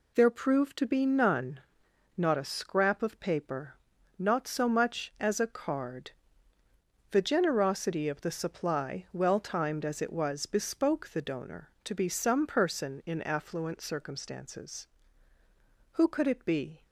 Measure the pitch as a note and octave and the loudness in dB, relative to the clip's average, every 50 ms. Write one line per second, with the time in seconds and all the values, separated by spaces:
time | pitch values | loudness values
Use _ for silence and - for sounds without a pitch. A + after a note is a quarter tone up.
0 | _ _ _ - A#3 A#3+ A#3+ - - C4+ C4+ C#4 C#4+ - - - C#4+ A3+ C#4 C4+ | _ _ _ 6 6 6 6 2 2 4 4 4 4 2 0 -2 0 0 2 2
1 | C4+ C4+ C4+ C4+ B3+ G3+ D#3+ B2 C3 B2+ D3 C3 - _ _ _ _ _ _ _ | 2 2 4 4 4 4 4 2 -2 -4 -10 -12 -16 _ _ _ _ _ _ _
2 | _ _ _ - F3 D#3+ D#3 C#3 C3+ - - - - - - F#3+ G3 G3 G3+ - | _ _ _ 0 2 2 2 2 -2 -6 -8 -10 -10 0 2 2 4 4 2 0
3 | A#3 G#3+ - _ - G3+ E3 D3 - - C#3 C3 D3 C#3 - _ _ _ _ _ | -2 -4 -4 _ -2 -2 -2 -2 -2 -4 -8 -8 -8 -12 -18 _ _ _ _ _
4 | _ _ _ - F3+ G3+ A#3 B3+ - - - - B3 A#3+ A3+ A3+ A#3 A#3+ - - | _ _ _ -2 0 2 2 0 -2 -6 -2 0 2 2 4 4 2 2 0 -8
5 | - - - - G#3+ G#3+ G#3 - A#3 A3+ _ - - - D3 C#3 B2+ B2 B2+ B2+ | -10 -12 -8 -2 0 0 2 0 -2 -2 _ -8 -6 -4 -4 -4 -4 -8 -8 -12
6 | - - - _ _ _ _ _ _ _ _ _ _ _ _ _ _ _ _ _ | -14 -16 -20 _ _ _ _ _ _ _ _ _ _ _ _ _ _ _ _ _
7 | _ _ - G3+ F#3+ - C#4+ E4 F4+ E4 C4 G#3+ G3 F#3+ G3+ - - - E3 D#3+ | _ _ 2 2 4 4 2 4 4 4 4 4 4 4 2 0 -2 -2 -2 0
8 | D3+ D3+ C#3+ - - F3 - - - E3+ - - - F3 D#3+ C#3+ C3+ C3 - F#3 | -2 -2 -2 -2 -4 -6 -4 -2 -6 -6 -4 -2 -2 0 0 0 0 -2 -6 -10
9 | F#3 _ - F3 F#3 F3+ G3 G#3+ - - - F3 D#3 D3+ D#3 D3+ D3+ D3+ D3+ - | -10 _ -4 0 2 4 4 2 0 -2 -2 -2 0 0 -2 -2 -4 -4 -4 -4
10 | D#3+ - - E3 D#3 C#3+ C#3+ C#3+ - - - G#3+ - - - _ C#4 C#4 D#4+ D#4 | -6 -4 -2 -2 -2 -2 -2 -6 -8 -2 -2 -2 -2 -2 -4 _ 0 0 0 0
11 | - - - E3 D3 - C3+ B2+ - - E2 - D#3+ _ _ _ _ - G#3 F#3 | -4 -6 -6 -6 -4 -4 -8 -8 -8 -12 -14 -14 -16 _ _ _ _ -8 -4 -2
12 | F#3+ F3+ - - - A#3+ A#3+ C#4 D#4 - - A#3+ F#3+ E3 - - - C#3 C3+ C#3 | -2 -2 -2 -2 0 0 2 2 0 0 2 2 2 2 0 -6 -6 -8 -8 -10
13 | _ - E3 D#3+ - - D#3 D3+ - - - E3 D#3+ D#3+ E3 - - - E3 D3 | _ -6 -6 -4 -2 -2 -4 -4 -4 -6 -8 -6 -6 -6 -8 -10 -8 -8 -8 -8
14 | - - C#3+ C3+ - - C3 B2+ C3 - - - - - - - - _ _ _ | -8 -10 -12 -12 -10 -10 -12 -12 -12 -14 -14 -14 -14 -12 -14 -16 -16 _ _ _
15 | _ _ _ _ _ _ _ _ _ _ _ _ _ _ _ _ _ _ _ - | _ _ _ _ _ _ _ _ _ _ _ _ _ _ _ _ _ _ _ 2
16 | E4 E4 - - D4 C#4 B3 - - - E3 D3+ B2+ D3+ D#3+ - _ _ | 2 2 2 0 0 0 0 0 0 0 0 0 -2 -6 -10 -20 _ _